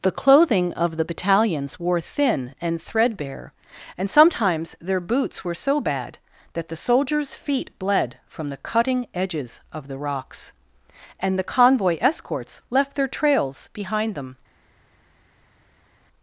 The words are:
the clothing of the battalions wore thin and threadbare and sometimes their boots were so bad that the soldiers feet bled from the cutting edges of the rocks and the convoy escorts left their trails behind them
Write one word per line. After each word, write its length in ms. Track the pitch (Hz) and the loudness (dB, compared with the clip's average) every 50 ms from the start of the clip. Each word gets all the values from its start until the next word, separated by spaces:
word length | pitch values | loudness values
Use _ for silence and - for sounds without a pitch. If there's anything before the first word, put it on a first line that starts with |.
| - | 0
the 80 | 190 | -2
clothing 600 | - - - 277 269 302 339 - 233 185 180 175 - | -2 2 6 6 8 8 6 4 2 0 0 0 0
of 240 | - 170 170 160 | -2 -2 -2 0
the 80 | 156 160 | -2 -4
battalions 720 | - 160 - - 196 196 202 226 220 170 143 139 139 - - | -2 -4 -4 0 2 4 4 4 2 0 -2 -4 -6 -8 -4
wore 220 | 170 175 180 170 | -2 0 0 0
thin 540 | 165 - - - 285 262 185 139 127 123 - _ | -2 -4 -2 0 2 2 2 0 -4 -8 -8 _
and 220 | 170 170 170 165 | -2 -2 -2 -2
threadbare 720 | - - - 220 226 247 214 - 147 139 135 123 123 135 _ _ _ _ - - - - - | -4 -4 0 2 2 2 0 -4 -8 -8 -8 -10 -12 -14 _ _ _ _ -20 -20 -20 -18 -6
and 140 | - 190 196 | -4 -4 2
sometimes 680 | - 294 311 349 - - 233 190 170 156 165 - - _ | 6 6 6 6 6 2 0 0 0 0 -4 -8 -10 _
their 180 | 165 180 190 185 | -4 -2 -2 -2
boots 440 | 175 175 233 277 262 - - - - | 0 0 0 0 0 -2 -6 -6 -6
were 80 | 180 170 | -6 -6
so 260 | - - 277 285 302 | -2 0 0 0 0
bad 380 | 214 156 143 135 120 117 - - _ _ _ _ _ - _ | 0 -2 -2 -2 -6 -8 -12 -18 _ _ _ _ _ -8 _
that 160 | 165 165 - | -8 -6 -6
the 140 | 165 - | -8 -6
soldiers 520 | - - 240 262 277 262 302 302 294 269 - | 0 2 4 4 4 2 0 -2 -2 -4 -8
feet 440 | - - - 285 262 - - _ _ | -8 -4 -2 -2 -2 -2 -6 _ _
bled 400 | 185 196 202 185 139 120 - _ _ | -2 0 2 2 0 -2 -6 _ _
from 220 | _ - - 156 143 | _ -8 -6 -6 -6
the 140 | 143 - | -6 -8
cutting 460 | - - - 226 233 262 254 254 240 _ - | -10 -2 0 0 2 2 0 -2 -4 _ -4
edges 460 | 175 190 190 - 156 127 120 - - _ _ - | -4 -4 -2 -2 -6 -6 -6 -12 -18 _ _ -12
of 140 | 151 139 139 | -10 -8 -8
the 100 | 135 135 | -8 -6
rocks 560 | 147 143 143 135 127 _ - - - - _ _ _ _ _ _ _ _ _ - - - - _ | -4 -4 -4 -4 -6 _ -14 -14 -14 -14 _ _ _ _ _ _ _ _ _ -20 -20 -20 -10 _
and 180 | - 190 190 185 | -2 0 0 0
the 120 | 180 - | -2 -2
convoy 480 | - 254 240 254 269 233 202 180 170 - | 4 6 6 6 6 4 4 2 2 4
escorts 640 | - 277 330 - - - 165 135 120 - - - _ _ | 2 0 0 0 -6 -6 -4 -4 -4 -8 -14 -18 _ _
left 260 | 233 262 277 277 - | 0 0 0 0 -2
their 120 | - 269 269 | -2 -2 -2
trails 600 | - - - 294 285 240 - 269 262 - - - _ | -2 0 2 2 4 4 2 0 -4 -10 -16 -14 _
behind 400 | 202 202 175 214 214 220 226 190 | -10 -6 -4 -2 -2 -2 -2 -4
them 240 | 151 135 127 127 _ _ _ _ _ _ _ _ _ _ _ _ _ _ _ _ _ _ _ _ _ _ _ _ _ _ _ _ _ _ _ _ _ _ _ _ _ | -6 -10 -10 -14 _ _ _ _ _ _ _ _ _ _ _ _ _ _ _ _ _ _ _ _ _ _ _ _ _ _ _ _ _ _ _ _ _ _ _ _ _